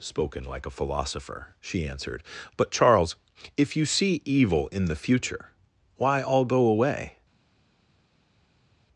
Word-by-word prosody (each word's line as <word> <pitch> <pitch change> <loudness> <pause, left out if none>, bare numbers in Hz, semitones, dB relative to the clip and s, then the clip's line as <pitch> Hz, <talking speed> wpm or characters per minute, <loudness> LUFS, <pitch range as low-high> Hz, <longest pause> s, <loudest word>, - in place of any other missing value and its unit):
"Spoken 60 - -5
like 65 0 -11
a - - -9
philosopher," - - -6
she 80 - -5
answered; 70 0 -9 0.3
"but, - - +1
Charles, - - +5 0.4
if 145 +1 +1
you 155 -1 +2
see 180 +1 +2
evil 135 -10 +3
in 95 -1 -3
the 75 -3 -2
future, 125 +9 -2 0.4
why 135 +1 +2
all 130 0 +2
go 125 0 +3
away?" 110 +2 0
125 Hz, 125 wpm, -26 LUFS, 85-135 Hz, 0.4 s, Charles